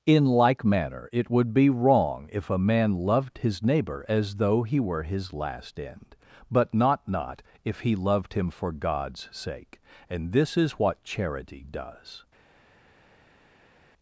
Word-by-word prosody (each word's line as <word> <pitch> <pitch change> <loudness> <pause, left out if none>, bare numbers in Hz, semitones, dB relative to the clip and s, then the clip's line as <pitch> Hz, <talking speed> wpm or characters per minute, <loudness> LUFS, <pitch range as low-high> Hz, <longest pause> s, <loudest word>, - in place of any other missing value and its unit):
In 155 -2 +7
like 120 -1 +4
manner 80 -12 0
it 120 0 -1
would 120 -2 +2
be 135 +2 +7
wrong 120 - +3
if 105 - -6
a 95 - 0
man 110 +2 +3
loved 105 +9 0
his 110 -7 -2
neighbor 140 +7 0
as 105 -2 -1
though 110 +2 +2
he 130 +6 0
were 85 - -2
his 95 +3 -6
last 75 -6 -9
end, - - -14 0.3
but 120 -2 +2
not 130 +5 +2
not, 95 -2 -6 0.2
if - - -6
he 115 -2 +1
loved 100 0 -1
him 100 -5 -1
for 85 +3 -6
God's 75 -3 -5
sake; - - -11 0.3
and 85 -1 -7
this 145 - +2
is 165 -3 +3
what - - -1
charity 70 0 -7
does. - - -13
105 Hz, 155 wpm, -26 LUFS, 90-125 Hz, 0.3 s, In